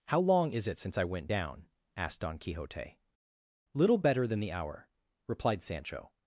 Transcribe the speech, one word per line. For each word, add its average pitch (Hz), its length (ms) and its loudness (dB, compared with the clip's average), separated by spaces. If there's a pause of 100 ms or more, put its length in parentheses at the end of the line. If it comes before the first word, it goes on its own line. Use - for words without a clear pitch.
"How 151 140 2
long 180 340 4
is 110 160 0
it 90 100 -2
since 98 200 -4
I 92 60 2
went 87 240 -4
down?" 80 420 -2 (280)
asked 87 260 -4
Don 80 160 -4
Quixote. 78 640 -8 (760)
"Little 208 240 4
better 127 280 4
than 110 140 0
the 101 120 -2
hour," 80 360 -6 (400)
replied 110 340 0
Sancho. - 500 -8 (140)